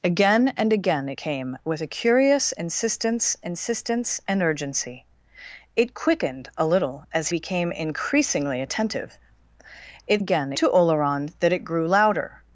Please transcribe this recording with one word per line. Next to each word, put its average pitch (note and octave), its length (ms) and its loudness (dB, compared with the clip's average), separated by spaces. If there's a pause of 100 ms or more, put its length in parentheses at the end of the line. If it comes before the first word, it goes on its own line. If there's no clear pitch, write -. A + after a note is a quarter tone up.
Again G3+ 540 4
and A3 160 2
again D#3+ 360 0
it C3+ 100 -8
came, C3 480 -6
with D#3+ 160 -4
a D#3+ 60 -4
curious C4+ 640 2
insistence A3 880 -2
insistence A#3 880 -4
and G3 160 0
urgency. C#3+ 640 -4 (720)
It A#3+ 180 2
quickened C#3 640 -2
a D#3+ 80 2
little D#3 460 0
as D#3+ 160 -2
became F3 440 -2
increasingly D3+ 920 -2
attentive... C3+ 580 -4 (880)
it G#3 160 2
again E3 400 0
to D#4+ 140 2
Oleron D3+ 680 4
that E3+ 140 2
it F3+ 120 -2
grew E3 220 -2
louder.... G3 560 2 (140)